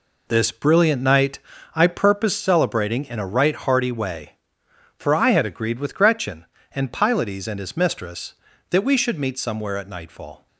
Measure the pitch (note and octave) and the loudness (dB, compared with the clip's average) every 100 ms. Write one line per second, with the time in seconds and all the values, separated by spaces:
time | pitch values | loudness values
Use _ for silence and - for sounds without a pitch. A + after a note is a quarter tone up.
0 | _ _ _ A2+ A2 - C#3+ E3 E3 C3+ | _ _ _ 0 0 0 2 4 4 2
1 | C3+ C3+ C#3 - - - - D#3 F3 F3 | 4 4 2 -4 -20 -20 -12 2 2 4
2 | G3+ G3+ A3 - - E3+ B2 A2 G#2 A#2+ | 2 4 -2 -2 2 2 2 0 0 -2
3 | D3 A#2 F#2+ A2 D3 D3 - B2+ B2+ A#2 | -4 -6 -2 2 0 0 0 0 0 -4
4 | G2+ E2 D2+ _ _ _ _ _ _ _ | -4 -6 -12 _ _ _ _ _ _ _
5 | C#3+ D#3 A#3+ F#3+ G#2+ - A2 A#2+ C#3 - | 0 2 4 4 2 -4 -4 -2 -6 2
6 | G#3 A3+ - E2 - _ _ C#3+ C3+ - | 2 2 -6 -10 -18 _ _ -4 -4 0
7 | A3+ A3 G#2+ G2 F#2+ G2+ F#2+ - F3 - | 0 0 -2 -4 -6 -6 -6 -2 -2 -2
8 | F2 F2 - _ _ _ _ F#3 A3 C4+ | -10 -12 -14 _ _ _ _ -2 0 0
9 | - E3+ C#3 B2+ - A2 G#2+ G2 F#2+ F#2 | 0 -2 -4 -4 -6 -4 -4 -6 -6 -12
10 | E2 - D#2 - _ | -12 -14 -16 -16 _